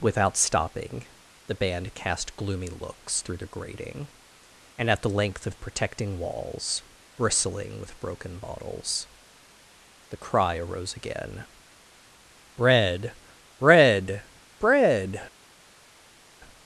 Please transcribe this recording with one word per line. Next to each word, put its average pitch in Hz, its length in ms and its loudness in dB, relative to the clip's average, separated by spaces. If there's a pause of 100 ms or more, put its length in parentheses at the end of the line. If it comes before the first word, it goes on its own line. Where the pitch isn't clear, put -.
Without 101 340 2
stopping, - 680 -2 (400)
the - 80 -4
band 90 400 -4
cast - 420 -6
gloomy 92 340 -6
looks - 520 -6
through 90 160 -8
the 90 80 -10
grating 92 640 -12 (680)
and 117 140 -2
at - 140 2
the 113 60 0
length 101 360 -2
of 107 140 -6
protecting 101 580 -4
walls, - 640 -6 (340)
bristling 101 640 -2
with - 200 -12
broken 90 400 -10
bottles. - 680 -8 (1000)
The - 80 -12
cry 90 400 2
arose 90 380 -8
again: - 500 -10 (1120)
"Bread! 110 580 4 (460)
bread! 113 640 8 (360)
bread!" 147 640 4 (1400)